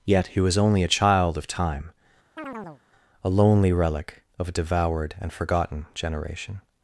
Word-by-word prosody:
Yet 95 -2 +2
he - - -4
was 95 0 +2
only 105 -2 +4
a 90 - +1
child 95 -5 +4
of 75 - -7
time, 80 -3 -5 1.3
a 95 - -2
lonely 100 -1 +5
relic 80 -4 -3 0.2
of 90 0 -5
a 90 - -7
devoured 85 -2 -2
and - - -8
forgotten 85 -3 -3
generation. 85 +5 -8
90 Hz, 150 wpm, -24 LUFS, 80-95 Hz, 1.3 s, lonely